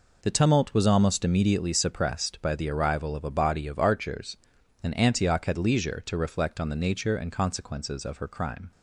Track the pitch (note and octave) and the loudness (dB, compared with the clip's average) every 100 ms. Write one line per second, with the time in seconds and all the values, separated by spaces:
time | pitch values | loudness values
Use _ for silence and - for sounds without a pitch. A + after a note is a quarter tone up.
0 | _ _ G#2 - D3+ D3 C3 A2 G2+ G2+ | _ _ -2 4 4 4 2 2 4 6
1 | G2+ - F2 F#2 G2+ G2 F2 D#2+ F2 - | 4 2 2 4 4 2 0 0 -2 0
2 | D2 C2 - - D#2+ D2+ D#2 D2 D#2 D2+ | -2 -2 -8 -4 -4 -2 -2 0 0 0
3 | D2+ D2+ D2+ C#2 D#2 D#2 D2 C#2+ F#2+ A2 | -4 -6 -4 0 0 0 -6 0 2 2
4 | - - - - _ _ _ _ F2 - | -4 -8 -12 -16 _ _ _ _ -6 2
5 | A#2+ - F2+ E2 - E2 G2 C3 D#2+ - | 2 4 2 2 0 0 2 0 -2 -6
6 | - F2 D#2+ - D#2+ - D#2 D2 F2+ G2 | -6 -4 -2 -2 -4 -2 -4 -2 -2 -2
7 | G#2+ G#2+ E2+ - F#2 - - D2 - C#2 | -2 -2 -4 -2 -2 -2 -8 -8 -6 -6
8 | C#2 D2 C#2+ - E2 - F#2 _ | -8 -8 -10 -6 -6 -6 -14 _